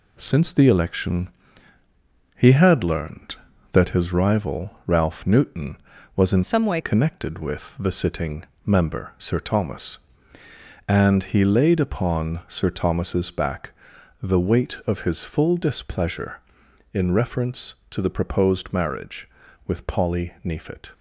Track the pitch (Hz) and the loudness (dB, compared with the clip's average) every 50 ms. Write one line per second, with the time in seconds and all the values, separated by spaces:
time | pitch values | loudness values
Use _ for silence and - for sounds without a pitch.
0 | _ _ _ - - - - 143 170 - - - 139 131 101 90 82 - - - | _ _ _ -6 -2 2 2 2 2 2 4 4 6 6 6 4 2 -2 -4 -6
1 | - 90 90 87 92 - _ _ _ _ _ - _ _ _ _ _ _ _ _ | -4 -4 -4 -4 -4 -6 _ _ _ _ _ -20 _ _ _ _ _ _ _ _
2 | _ _ _ _ _ _ _ _ - 123 131 139 180 185 170 127 90 85 80 76 | _ _ _ _ _ _ _ _ 6 6 8 8 6 6 6 4 2 -2 -2 -4
3 | 76 80 - - - - - - - _ _ _ _ _ - 92 87 - - 92 | -4 -8 -14 -18 -16 -18 -18 -18 -18 _ _ _ _ _ 4 4 4 4 2 -2
4 | 87 87 90 87 92 101 107 107 104 73 71 - 87 98 - - _ - 87 82 | 0 0 0 2 2 2 2 0 -2 -4 -6 -6 -8 -10 -14 -12 _ 0 2 2
5 | 80 80 - - - 92 101 131 147 - _ 85 73 69 - - _ _ - - | 2 0 -4 -4 0 4 4 4 4 2 _ -10 -10 -10 -12 -14 _ _ -20 -20
6 | - _ _ - 95 92 101 92 90 - - 226 226 214 180 165 - - - 107 | -20 _ _ 0 2 4 4 2 2 2 0 0 0 0 -2 -4 -2 0 0 0
7 | 135 156 - _ - - 82 - 82 71 73 69 - - - - 95 95 90 - | 0 0 -2 _ -8 -8 -8 -8 -6 -6 -6 -8 -10 -16 -12 -4 -4 -2 -2 0
8 | - 90 - - 85 78 76 78 - _ _ _ _ - 101 92 85 76 78 64 | -2 -2 -2 -4 -6 -6 -6 -8 -12 _ _ _ _ 2 2 2 2 0 -4 -8
9 | 52 - - _ - - 98 82 - - 113 104 92 69 57 - - - - - | -10 -12 -14 _ -8 -4 -4 -4 -4 -2 -2 -2 -2 -4 -8 -12 -12 -14 -14 -16
10 | _ _ _ _ _ _ - - - - - - - - - - _ - 101 101 | _ _ _ _ _ _ -20 -20 -20 -20 -20 -20 -20 -20 -20 -14 _ 0 2 4
11 | 101 98 98 95 95 - - 104 98 98 101 117 143 165 175 - 107 - - - | 4 4 4 2 0 0 0 2 4 4 4 4 4 2 2 0 0 -4 -4 -4
12 | 92 87 82 80 80 80 82 85 - _ - - - 90 85 - - 87 82 85 | -2 -2 -2 -2 -2 -4 -6 -8 -8 _ -6 -2 -2 -2 -2 0 -2 0 0 0
13 | 85 - - 90 85 - - - 78 69 67 - - - _ _ - - - - | -2 -2 -2 -2 -4 -4 -4 -4 -4 -4 -4 -8 -14 -18 _ _ -20 -20 -20 -20
14 | - _ _ _ - 92 95 90 90 98 113 123 123 - - - - - 101 - | -20 _ _ _ -4 0 0 0 2 2 2 0 0 -2 -8 -8 -4 -4 -4 -2
15 | - 90 82 - - - - - 151 170 175 175 175 156 - - - - - - | -2 -4 -4 -4 -6 -4 -2 0 0 0 0 0 -2 -4 -4 -4 -10 -8 -4 -4
16 | 87 85 - - - - - - _ _ _ _ _ _ _ _ _ _ - 101 | -4 -4 -4 -8 -10 -12 -12 -18 _ _ _ _ _ _ _ _ _ _ -4 -2
17 | 90 90 87 104 123 - - 127 123 123 123 - - - - _ _ _ - - | 0 2 2 0 0 0 -4 -4 -4 -4 -6 -8 -10 -10 -12 _ _ _ -8 -4
18 | 92 92 - - 92 - - 104 95 95 92 92 - - - 90 85 76 64 50 | -4 -2 -2 -2 -4 -2 0 2 2 2 2 0 -4 -4 -2 -2 -2 -2 -4 -8
19 | 50 - - - - _ _ _ - - - _ - - 90 - - - - - | -12 -14 -16 -18 -18 _ _ _ -20 -20 -20 _ -6 -6 -6 -6 -6 -6 -2 -2
20 | 90 87 87 87 87 87 - - - 87 80 78 - - - - - - - _ | 0 0 0 -2 -4 -6 -10 -10 -8 -6 -6 -6 -8 -14 -16 -16 -18 -20 -20 _